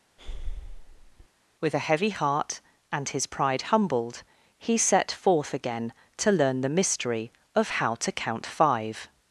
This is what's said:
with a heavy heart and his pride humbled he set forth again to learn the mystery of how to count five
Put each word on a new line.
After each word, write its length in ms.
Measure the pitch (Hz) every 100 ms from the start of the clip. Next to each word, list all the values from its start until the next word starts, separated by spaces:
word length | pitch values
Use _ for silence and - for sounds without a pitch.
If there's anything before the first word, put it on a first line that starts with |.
| _ _ - - - - - - - - - - - _ _ _
with 140 | 160
a 40 | 143
heavy 300 | - 156 214
heart 500 | 190 147 147 - - _ _ _
and 160 | 151 135
his 180 | 139 -
pride 360 | - 139 131
humbled 600 | - 220 190 127 117 - - _ _ _
he 200 | - 226
set 340 | - 190 -
forth 420 | - 202 165 143
again 380 | 139 127 117 113 - _ -
to 140 | -
learn 280 | 190 135 131
the 80 | 135
mystery 640 | 165 196 - 123 113 113 _ _
of 160 | - 220
how 260 | - 127 113
to 140 | -
count 340 | - - 110
five 640 | - - 151 120 110 110 - _ _